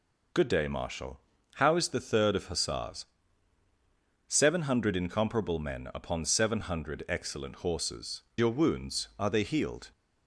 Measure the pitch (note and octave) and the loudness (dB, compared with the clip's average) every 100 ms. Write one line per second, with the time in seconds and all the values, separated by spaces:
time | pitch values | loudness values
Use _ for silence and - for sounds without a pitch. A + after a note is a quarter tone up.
0 | _ _ _ - C3+ E2+ D2 C2+ B1+ - | _ _ _ 0 4 2 2 -2 -6 -8
1 | C2 C2 _ _ _ - C#3+ E3+ E3 B2 | -10 -12 _ _ _ 2 4 4 0 -4
2 | - A2+ G#2+ F#2+ - E2+ - C#2 A#1 - | 2 4 4 2 -2 -4 -2 -2 -6 -10
3 | - _ _ _ _ _ _ _ _ _ | -18 _ _ _ _ _ _ _ _ _
4 | _ _ _ - D3 F3 C#3+ B2 G#2 F#2 | _ _ _ 4 4 4 2 2 2 0
5 | F2 - A2 A#2 F2 E2 D2 B1+ B1+ - | 0 0 0 0 0 -2 -2 -6 -8 -12
6 | - E2+ D#2 - A2 A2 - E2+ D2+ C#2 | -4 -2 0 2 2 0 -2 -4 -4 -8
7 | D#2 F2 - D2+ C#2 E2 F2+ D#2+ - A#1+ | -4 -4 -4 -8 -10 -4 -2 -2 -4 -8
8 | - - _ - A#2 B2 D#3 C#2+ C2+ - | -12 -12 _ 0 2 4 2 2 -4 -6
9 | - - G2+ A2 G2 D#3 D#2 A#1 - _ | -8 -4 0 2 2 0 -2 -6 -14 _
10 | _ _ | _ _